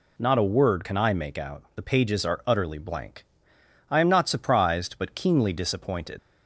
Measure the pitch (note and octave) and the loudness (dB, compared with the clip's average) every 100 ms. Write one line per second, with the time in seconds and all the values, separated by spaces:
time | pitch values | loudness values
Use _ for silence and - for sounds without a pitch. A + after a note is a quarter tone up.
0 | _ - A#2+ C3 G2+ A2+ C3+ F2+ - G2 | _ -4 2 2 2 4 4 2 -2 0
1 | A2+ F#2 D2 - C#2 C#2+ _ - - C3 | 0 0 -4 -8 -10 -12 _ -14 -2 0
2 | A2+ G#2 F2 F2 - G#2+ E2+ D2+ D#2+ E2 | 2 0 -2 -2 0 0 0 -6 -8 -8
3 | G#1+ - _ _ _ _ _ _ _ D3+ | -10 -18 _ _ _ _ _ _ _ 2
4 | E3+ F#3 D#3+ B2+ - A#2+ F2+ E2+ F2 - | 4 2 2 -4 2 2 4 0 -4 -8
5 | F#2 - F#3 D#3+ G#2+ F2 F2 F#2+ - F2+ | -8 -2 2 4 2 0 -6 -6 -6 -6
6 | D#2+ A1+ _ _ | -8 -14 _ _